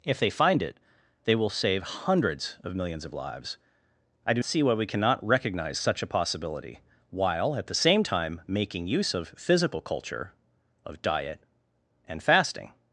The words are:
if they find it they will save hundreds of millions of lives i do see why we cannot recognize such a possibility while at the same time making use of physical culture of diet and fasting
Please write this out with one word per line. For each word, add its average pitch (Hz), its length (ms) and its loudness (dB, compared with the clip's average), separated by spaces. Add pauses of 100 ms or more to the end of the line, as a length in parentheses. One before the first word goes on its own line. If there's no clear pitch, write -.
if 135 140 0
they 110 100 4
find 156 340 4
it 76 140 -6 (480)
they 113 100 6
will 110 140 2
save 95 340 0
hundreds 110 800 0
of 92 120 -6
millions 85 300 -4
of 73 80 -10
lives 67 440 -10 (680)
i 117 80 2
do 120 100 2
see - 180 0
why 127 120 4
we 110 120 0
cannot 107 400 2
recognize 90 520 0
such - 240 0
a 107 40 -6
possibility 78 720 -4 (300)
while 92 460 0
at 101 100 -4
the - 80 -8
same 202 300 4
time 85 440 -2
making 95 420 -2
use 170 260 0
of 85 240 -6
physical 170 440 2
culture - 520 -6 (520)
of 76 160 -12
diet 76 380 -2 (680)
and 80 140 -8
fasting - 520 2 (180)